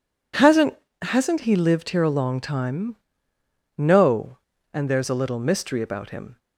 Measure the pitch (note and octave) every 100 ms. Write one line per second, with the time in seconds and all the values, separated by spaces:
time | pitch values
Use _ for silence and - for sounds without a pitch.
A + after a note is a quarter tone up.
0 | _ _ _ - C#4+ D#4 D4+ - _ _
1 | F3 B3 C4 C4+ A#3 G3 E3 E3 - F3+
2 | D#3+ C#3+ B2+ B2+ - C#3 B2+ C#3+ A3+ A3+
3 | _ _ _ _ _ _ _ - D3+ F#3+
4 | E3 A2 - - _ _ _ D3 C#3+ C3
5 | C3 B2+ C3 A#2+ B2 G3 - B2 A2 G2+
6 | G2+ - G#2 - _